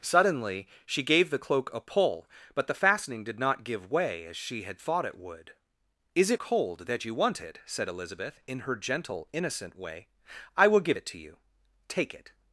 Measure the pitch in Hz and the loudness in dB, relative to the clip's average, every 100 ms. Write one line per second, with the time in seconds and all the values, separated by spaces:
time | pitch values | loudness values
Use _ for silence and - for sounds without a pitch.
0 | - 170 196 147 107 95 98 - - - | 6 6 6 2 -2 -4 -8 -20 -4 -4
1 | 135 160 170 175 - 139 131 117 - 202 | 4 4 4 0 0 0 0 -10 -2 2
2 | 175 82 - - - - - 143 196 214 | 2 0 -12 -20 -6 -4 -2 2 4 2
3 | - 117 107 107 135 131 113 110 92 151 | -2 -8 -8 -2 0 0 -4 -8 -2 -2
4 | 165 85 82 85 - 117 95 95 - 165 | 0 -6 -10 -10 -8 -8 -10 -8 -2 -2
5 | 123 - 90 82 - - _ _ _ _ | -2 -8 -14 -14 -18 -20 _ _ _ _
6 | _ 170 190 240 - 233 107 85 - 120 | _ 2 4 2 2 0 0 -4 -6 -6
7 | 113 117 202 127 85 - - - 98 87 | -4 0 0 0 -10 -16 -12 -6 -4 -4
8 | 87 92 113 - - 131 135 120 113 143 | -10 -8 -10 -12 -10 -8 -4 -4 -2 -4
9 | - 90 76 156 170 - 87 - 87 80 | -4 -10 -6 -4 -4 -6 -10 -10 -10 -12
10 | - _ - - - - 208 214 165 131 | -16 _ -20 -18 -8 6 8 8 4 0
11 | - 87 78 - _ _ _ _ _ - | -2 -12 -16 -20 _ _ _ _ _ -4
12 | 165 - - _ _ | -4 -6 -20 _ _